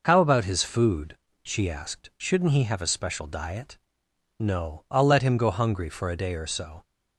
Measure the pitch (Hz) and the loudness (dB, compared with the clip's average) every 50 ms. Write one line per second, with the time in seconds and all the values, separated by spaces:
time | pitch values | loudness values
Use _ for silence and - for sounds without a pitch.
0 | - - 170 190 180 147 139 123 98 92 92 - - - - 117 120 113 90 76 | 4 6 6 6 6 6 4 2 2 0 -2 -2 -2 -2 2 2 4 4 2 0
1 | 71 78 - _ _ _ _ _ _ - - - 101 87 78 73 - - - _ | -6 -10 -16 _ _ _ _ _ _ -6 -2 -2 -2 -2 -4 -8 -10 -12 -12 _
2 | - - _ _ - - 185 185 180 165 139 143 127 107 113 92 85 - - - | -14 -20 _ _ -2 0 0 2 4 4 4 4 2 0 -2 -4 -2 -4 -4 -4
3 | - 90 - - 82 73 80 78 78 80 90 110 143 - - _ _ _ _ _ | -4 -6 -6 -8 -8 -8 -8 -8 -6 -6 -8 -10 -10 -14 -20 _ _ _ _ _
4 | _ _ _ _ _ _ _ _ 110 104 95 87 82 80 76 - _ _ 131 131 | _ _ _ _ _ _ _ _ -2 0 0 0 -2 -6 -8 -14 _ _ 0 2
5 | 139 143 143 139 127 131 123 117 120 110 - 117 120 113 104 95 87 78 - - | 4 4 4 4 4 2 2 2 2 0 0 0 0 0 0 -2 -4 -8 -6 -4
6 | - 90 87 87 98 92 87 80 80 78 - - - 78 78 82 _ _ _ _ | -4 -4 -2 -4 -4 -4 -4 -6 -6 -8 -8 -8 -8 -10 -14 -20 _ _ _ _
7 | _ _ _ | _ _ _